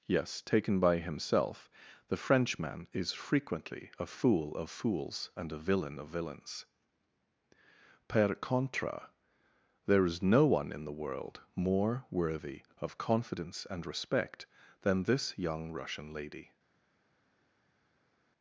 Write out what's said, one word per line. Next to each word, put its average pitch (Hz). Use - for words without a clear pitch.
Yes, -
taken 107
by 87
himself, 82
the 95
Frenchman 87
is 90
frequently -
a 87
fool 82
of 82
fools -
and 85
a 78
villain 78
of 73
villains. 80
Per 104
contra, -
there 98
is 85
no 113
one 80
in 78
the 73
world 67
more 98
worthy 80
of 78
confidence 90
and 85
respect -
than 95
this 117
young 80
Russian 76
lady. 76